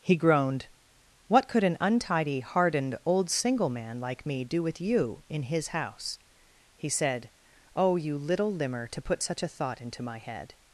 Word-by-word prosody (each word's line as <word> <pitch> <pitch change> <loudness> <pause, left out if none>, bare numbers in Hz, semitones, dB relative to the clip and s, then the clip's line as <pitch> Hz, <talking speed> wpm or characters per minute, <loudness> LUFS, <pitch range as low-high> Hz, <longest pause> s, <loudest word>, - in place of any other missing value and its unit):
He 185 - +6
groaned. 145 -6 +4 0.6
"What 255 +6 +7
could 230 -3 +3
an 175 -4 +3
untidy, 170 - +2
hardened 145 +1 +1
old 180 +1 +3
single 240 - +3
man 120 -1 -7
like 125 +2 -7
me 135 -4 -3
do 165 +7 -1
with 165 0 -4
you 225 +5 0
in 155 -2 -4
his 160 +3 -2
house?" - - -4 0.6
he 155 - -7
said. 130 -5 0 0.4
"Oh, 185 0 +4
you 155 -4 -2
little 180 +9 0
limmer, 130 -9 -3
to - - -9
put 180 - -1
such 175 - -1
a 175 - -1
thought 130 -6 -5
into 120 0 -10
my 120 -1 -7
head." 110 - -11
155 Hz, 180 wpm, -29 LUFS, 130-180 Hz, 0.6 s, What